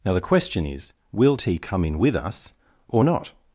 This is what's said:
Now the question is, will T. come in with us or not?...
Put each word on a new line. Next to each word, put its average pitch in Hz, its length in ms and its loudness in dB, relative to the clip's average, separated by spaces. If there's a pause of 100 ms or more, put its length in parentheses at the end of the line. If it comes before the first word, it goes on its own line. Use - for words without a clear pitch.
Now 95 80 2
the 90 80 2
question 170 440 0
is, 71 280 -10 (180)
will 131 260 4
T. 87 240 -2
come 92 260 -2
in 78 140 -2
with 120 160 2
us 82 380 -6 (360)
or 120 160 4
not?... 160 300 0 (220)